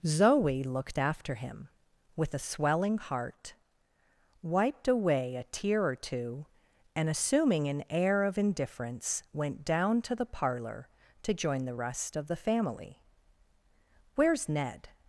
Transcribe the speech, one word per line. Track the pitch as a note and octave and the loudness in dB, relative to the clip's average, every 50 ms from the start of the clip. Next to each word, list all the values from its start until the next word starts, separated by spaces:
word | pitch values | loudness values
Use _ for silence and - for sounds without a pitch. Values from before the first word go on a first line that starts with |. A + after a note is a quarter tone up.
| - | -2
Zoe | D#3+ D3+ D#3+ G3+ A3+ C#4+ D4 G3+ C#3+ C3 C3 C3+ | -2 4 6 6 6 6 6 4 2 0 0 -2
looked | C3 B2+ C3 C3+ - - | -2 -4 -4 -6 -4 -2
after | D3+ C3+ C#3+ D3+ - - - B2+ | 0 0 0 0 -2 -6 -8 -8
him | G#2+ C3+ - - - - - _ _ _ _ _ _ _ _ _ | -8 -8 -12 -10 -14 -16 -18 _ _ _ _ _ _ _ _ _
with | - D#3+ - - | -2 -2 -2 -2
a | C3+ | -6
swelling | - - - - D3+ D3 D#3 E3 F#3+ G#3 A3 | -6 -8 -4 0 2 2 4 2 2 0 0
heart, | G#3+ - - C#3 B2 A#2+ - - _ - - - _ _ _ _ _ _ _ _ _ _ _ _ _ _ _ _ _ | -2 -2 -4 -4 -4 -4 -6 -10 _ -20 -20 -20 _ _ _ _ _ _ _ _ _ _ _ _ _ _ _ _ _
wiped | - D#3+ E3 F#3+ G#3+ C4+ D4 - - | -6 0 2 2 2 2 0 0 2
away | B3 B3+ A#3+ G3+ F3 D3 C3 B2+ B2 B2+ | 2 2 4 4 4 2 2 2 -2 -6
a | B2 B2 | -8 -8
tear | _ - - - G3+ G#3 G#3+ G3 | _ -10 -4 0 0 2 2 2
or | D3+ B2+ | 0 0
two, | - - - C3 B2 A#2+ A#2+ A#2+ C#3 D3+ _ _ _ _ _ _ _ _ _ _ | -2 -6 -6 -4 -4 -4 -4 -8 -10 -12 _ _ _ _ _ _ _ _ _ _
and | D#3+ D#3 D#3+ | 0 0 0
assuming | D#3+ - - - C4+ D4 E4 C4+ F#3 D#3 D3 | 0 0 0 2 4 4 6 4 4 4 2
an | C#3+ C#3+ C#3+ - _ | 0 -2 -4 -4 _
air | - E3+ F3+ F#3+ G3+ G3+ G3 | -2 0 2 2 2 2 2
of | G3+ F3+ | 0 0
indifference, | G#3 G#3 G#3 F3+ - C#3 - - - A#2+ A#2 B2 A#2 - - - - - _ - | 2 2 2 2 0 -4 -4 -4 -8 -6 -6 -6 -8 -6 -6 -6 -6 -8 _ -6
went | D3 D3 D3 - - D3+ | -4 -4 -4 -4 -6 -2
down | - D#3+ E3 F3+ G#3 A3+ A#3 | 0 0 2 2 2 2 0
to | A#3 - B3 | 0 -2 -4
the | A3 A#3+ | -4 -4
parlor | - - - - B2+ B2 B2 A2+ A2+ G#2+ G#2+ C3 _ _ _ _ - _ _ - | -6 -4 -2 0 0 0 -2 -6 -8 -8 -10 -12 _ _ _ _ -20 _ _ -4
to | - - | -4 -2
join | - - D#3 C#3 C3 C3 | 0 0 -2 0 0 -2
the | B2+ B2 | -4 -4
rest | A#2+ A#2+ B2 B2 - - - - | -4 -4 -4 -4 -6 -8 -6 -6
of | D#3 D3 | -6 -4
the | D3+ E3+ | -4 -6
family. | - - A3 A3 A#3 A3 D3 A2 - - - - _ _ - _ _ _ _ _ _ _ _ _ _ _ _ _ _ _ _ _ - _ _ _ | -4 0 0 0 2 0 -2 -4 -6 -12 -16 -18 _ _ -20 _ _ _ _ _ _ _ _ _ _ _ _ _ _ _ _ _ -20 _ _ _
"Where's | - D4+ E4 E4 C4+ - - | 4 4 4 4 2 0 -2
Ned?" | D3+ D3 C#3 B2 A2+ - - - - _ _ | -2 -2 -2 -4 -8 -12 -18 -20 -20 _ _